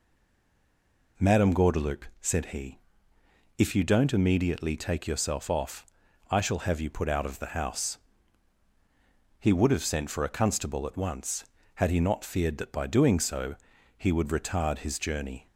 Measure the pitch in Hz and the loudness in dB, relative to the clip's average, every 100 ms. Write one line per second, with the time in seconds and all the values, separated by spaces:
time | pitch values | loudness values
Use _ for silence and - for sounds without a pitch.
0 | _ _ _ _ _ _ _ _ _ _ | _ _ _ _ _ _ _ _ _ _
1 | _ _ 95 107 98 87 90 80 73 67 | _ _ 4 6 6 6 4 4 -2 -6
2 | - _ - 87 - 73 67 - _ _ | -12 _ -2 -2 -2 -8 -10 -14 _ _
3 | _ _ _ _ _ - 101 101 87 104 | _ _ _ _ _ 0 2 2 4 4
4 | 135 104 92 92 87 80 80 78 - 85 | 4 4 4 4 2 -2 -4 -4 -4 -4
5 | - 76 - 76 - 80 67 - - _ | -4 -4 -4 -4 -2 -4 -4 -12 -20 _
6 | _ _ _ 98 - 90 - 80 76 - | _ _ _ -2 0 -4 -2 -2 -4 -4
7 | 78 71 69 67 71 82 69 - - - | -2 -2 -4 -8 -8 -6 -6 -6 -8 -10
8 | _ _ _ _ _ _ _ _ _ _ | _ _ _ _ _ _ _ _ _ _
9 | _ _ _ _ 113 90 127 104 - 78 | _ _ _ _ 2 4 4 2 0 -4
10 | 71 - 73 - 110 - 78 71 71 - | -4 -4 -4 0 0 0 -4 -6 -6 -4
11 | 92 67 - - - _ _ - 90 87 | -6 -6 -8 -10 -12 _ _ -2 0 2
12 | 87 - - 95 82 73 - 73 69 120 | 2 0 -4 -2 -2 -2 -6 -6 0 4
13 | 147 107 - 69 65 - _ _ _ _ | 4 4 0 -4 -6 -10 _ _ _ _
14 | 98 82 73 78 - 92 78 73 76 - | 0 2 0 -2 -2 -2 0 -2 -6 -6
15 | - 76 69 64 _ | -6 -6 -6 -12 _